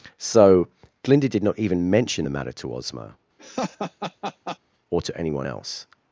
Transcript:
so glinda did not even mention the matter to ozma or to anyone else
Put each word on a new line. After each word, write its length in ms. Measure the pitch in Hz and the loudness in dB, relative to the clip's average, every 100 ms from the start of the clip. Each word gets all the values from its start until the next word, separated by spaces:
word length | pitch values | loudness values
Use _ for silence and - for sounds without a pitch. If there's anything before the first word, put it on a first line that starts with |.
| - _ | -20 _
so 500 | - 113 98 92 85 _ _ _ | 2 6 8 8 4 _ _ _
glinda 260 | 127 143 135 | 2 4 4
did 140 | 104 | 0
not 140 | 101 - | -2 -2
even 320 | 107 90 90 | -2 0 2
mention 380 | 104 123 - | 2 0 -4
the 60 | 73 | -4
matter 220 | 69 64 | -6 -8
to 200 | - 67 | -10 -10
ozma 420 | 60 - 62 53 52 _ _ - - 214 - 190 _ 185 _ 190 _ - 170 _ _ _ | -10 -10 -14 -18 -20 _ _ -14 -8 -8 -8 -12 _ -14 _ -14 _ -14 -14 _ _ _
or 120 | 85 | -4
to 160 | - - | -4 -6
anyone 300 | 82 71 69 | -6 -4 -8
else 400 | 52 - - - _ _ | -10 -14 -16 -18 _ _